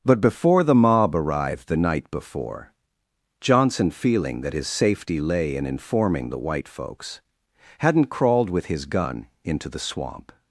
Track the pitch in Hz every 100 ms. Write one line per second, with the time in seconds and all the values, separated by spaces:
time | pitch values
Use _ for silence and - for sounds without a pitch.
0 | 123 123 113 - 170 185 156 123 113 113
1 | 104 82 76 73 69 71 - 82 85 78
2 | - 67 - 76 57 53 - _ _ _
3 | _ _ _ _ - 123 131 - 90 -
4 | 127 113 69 62 69 76 67 - 107 101
5 | - 80 76 87 78 69 67 67 - 113
6 | 107 78 62 64 73 76 - - 67 -
7 | - - _ _ _ _ - _ 151 160
8 | 139 - 127 123 107 87 - 80 69 95
9 | 76 58 55 _ 82 76 - 65 - -
10 | 65 - - _ _